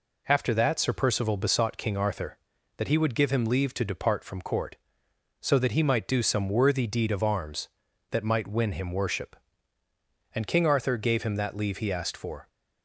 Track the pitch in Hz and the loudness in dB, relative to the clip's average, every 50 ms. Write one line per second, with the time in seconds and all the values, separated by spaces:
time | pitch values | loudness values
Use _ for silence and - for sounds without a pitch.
0 | _ _ _ _ _ - 143 139 - - 110 107 117 139 165 - - - 117 - | _ _ _ _ _ 0 0 2 2 2 2 4 4 2 2 0 -2 -2 0 2
1 | - 127 - - 120 110 107 95 101 - - - 117 113 - - - 113 101 98 | 2 0 2 2 0 0 0 0 0 0 2 2 0 0 -2 -4 -4 -2 -2 0
2 | 101 104 95 - 92 - - _ _ _ _ _ _ _ _ - 110 95 147 156 | 0 -2 -2 -4 -8 -8 -8 _ _ _ _ _ _ _ _ -6 0 0 2 2
3 | 160 147 113 143 143 123 139 131 117 110 120 135 139 131 - - 117 98 92 - | 2 0 2 2 2 2 2 0 2 2 2 2 0 0 -2 -4 -4 -4 -4 0
4 | - 113 107 95 - - 104 95 - - 120 101 80 - - _ _ _ _ _ | 2 2 2 0 -4 -8 -10 -8 -4 -2 -2 -2 -2 -6 -10 _ _ _ _ _
5 | _ _ _ _ _ _ _ _ - - 143 127 123 120 104 156 156 143 131 117 | _ _ _ _ _ _ _ _ 0 2 2 4 4 2 2 2 2 2 2 0
6 | 101 - 131 127 113 - - 107 101 95 101 117 131 143 135 131 123 107 101 117 | 0 0 0 0 0 0 0 0 -2 0 2 4 4 4 4 2 -2 0 0 0
7 | 113 104 107 92 110 107 107 95 78 76 73 - - _ _ _ _ _ _ _ | 0 0 0 0 0 0 0 -2 -4 -6 -8 -10 -12 _ _ _ _ _ _ _
8 | _ _ - 117 101 110 113 113 - - 104 113 117 107 85 76 95 87 87 95 | _ _ -4 -2 0 0 0 0 -2 -2 -2 0 0 0 -2 -4 -4 -4 -2 -2
9 | 98 92 - - - _ - _ _ _ _ _ _ _ _ _ _ _ _ _ | -2 -2 -2 -6 -6 _ -14 _ _ _ _ _ _ _ _ _ _ _ _ _
10 | _ _ _ _ _ _ _ 117 110 - - 170 170 156 143 131 - 135 123 113 | _ _ _ _ _ _ _ -6 -4 0 2 2 4 4 2 2 2 0 -2 0
11 | 104 120 117 110 - 113 104 101 104 104 - 104 107 104 95 - 110 101 92 87 | 0 0 0 2 0 -2 -2 0 -2 -4 -2 -2 -2 -2 -2 -2 -2 -2 -2 -2
12 | 85 - - - - 87 78 73 - _ _ _ _ _ _ _ | -4 -6 -10 -8 -10 -10 -10 -10 -14 _ _ _ _ _ _ _